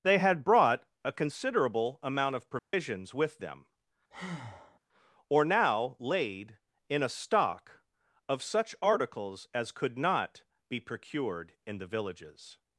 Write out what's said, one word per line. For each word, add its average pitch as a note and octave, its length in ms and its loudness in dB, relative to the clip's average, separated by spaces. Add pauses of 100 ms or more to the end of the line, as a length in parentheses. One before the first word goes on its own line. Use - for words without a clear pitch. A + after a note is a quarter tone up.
They G3 140 6
had F3+ 260 4
brought E3 420 6 (180)
a C3+ 80 -2
considerable C#3 880 0
amount C#3 340 -2
of B2 140 -10
provisions B2 640 -6
with D3 240 -2
them, C#2+ 300 -12 (1600)
or D3+ 160 6
now C#3+ 540 2
laid A2+ 600 -4 (300)
in C#3+ 140 2
a B2+ 60 0
stock - 720 -2 (480)
of C3+ 140 -2
such - 380 -2
articles A#2+ 720 -2
as A#2+ 180 -4
could B2 260 -4
not C#3+ 460 -2 (260)
be B2 100 -6
procured A2 720 -6 (120)
in G2+ 140 -10
the F#2 80 -10
villages. F#2 720 -8 (220)